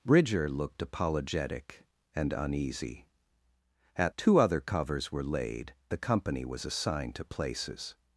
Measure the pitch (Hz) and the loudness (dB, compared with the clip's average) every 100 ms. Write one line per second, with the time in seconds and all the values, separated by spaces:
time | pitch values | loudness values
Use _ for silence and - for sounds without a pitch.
0 | - 160 139 101 76 69 73 - 82 - | 8 6 6 2 0 0 -4 -4 -8 -2
1 | 85 78 69 82 67 65 - - _ _ | 0 0 0 -2 -2 -6 -10 -20 _ _
2 | _ - 73 - 71 71 69 - 60 - | _ -2 -2 0 -2 -2 -2 -4 -8 -10
3 | - _ _ _ _ _ _ _ _ - | -20 _ _ _ _ _ _ _ _ -2
4 | 87 - - 190 107 82 - 92 76 71 | -2 2 6 8 6 2 0 -2 0 -4
5 | - 73 69 73 58 57 62 - _ - | -4 -4 -2 -2 -4 -6 -10 -18 _ -6
6 | - 113 85 67 64 62 73 - - 76 | 0 0 0 -4 -6 -8 -8 -4 -4 -4
7 | 64 - - - 71 58 - - - - | -6 -8 -10 -6 -6 -4 -8 -10 -14 -16
8 | _ | _